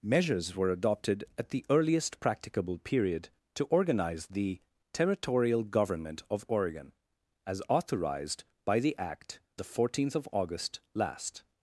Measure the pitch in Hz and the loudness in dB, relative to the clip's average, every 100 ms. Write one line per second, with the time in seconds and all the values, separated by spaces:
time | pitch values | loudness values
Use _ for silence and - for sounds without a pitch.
0 | 104 147 170 98 85 92 92 90 107 104 | 4 2 4 0 -2 0 0 2 2 2
1 | - 101 - - 117 135 - 147 160 165 | 0 -2 -4 -8 -4 -6 2 4 4 2
2 | - - 127 107 - - 90 87 - 135 | 0 -2 -2 -2 -4 -4 -2 -6 0 2
3 | 98 82 - _ _ - 143 175 190 110 | 2 0 -6 _ _ -6 2 2 4 2
4 | 85 82 - 95 98 92 _ _ _ - | 0 -4 -6 -4 -2 -4 _ _ _ -2
5 | 175 196 - 123 120 117 107 107 98 82 | 0 0 0 2 4 2 2 2 2 0
6 | 80 78 - 104 - 110 90 78 69 _ | -6 -10 -4 -6 0 0 0 -4 -14 _
7 | _ _ _ _ - 95 - 147 - 107 | _ _ _ _ -8 -8 0 0 2 -2
8 | 78 71 76 - - _ - 110 143 139 | 0 -2 -6 -8 -12 _ 2 2 2 0
9 | 90 73 - - _ - 98 - 120 - | -6 -8 -14 -20 _ -14 -6 0 0 2
10 | 139 151 135 101 90 85 - - _ 107 | 0 -2 -2 -2 -2 -4 -8 -12 _ -2
11 | 92 - - - _ _ | -2 -4 -12 -12 _ _